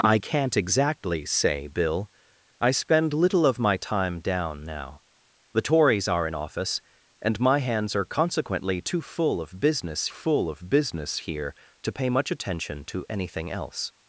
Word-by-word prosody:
"I 110 0 +7
can't 130 +3 0
exactly 100 - +1
say, 70 0 +2
Bill; 85 +6 -1 0.5
I 125 +1 +5
spend 155 +3 +3
little 175 +1 +4
of 125 -3 +3
my 105 -4 +4
time 95 -3 -2
down 80 -5 -3
now; 75 -4 -10 0.5
the 110 - +2
Tories 145 -11 +5
are 85 -1 +1
in 80 - -4
office, 75 -1 -3 0.4
and 110 0 +1
my 130 +3 +5
hands 110 -6 -1
are 100 -2 0
consequently 95 - -1
too 170 - -2
full 155 - -1
of 90 +4 -12
business 125 - +1
full - - 0
of 85 +4 -12
business 115 - +1
here 75 -3 -5 0.3
to - - -2
pay 130 -1 -2
much 130 +2 +1
attention 80 -6 -4
to 95 - -6
anything 90 -5 -5
else." - - -5
100 Hz, 160 wpm, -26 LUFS, 85-135 Hz, 0.5 s, I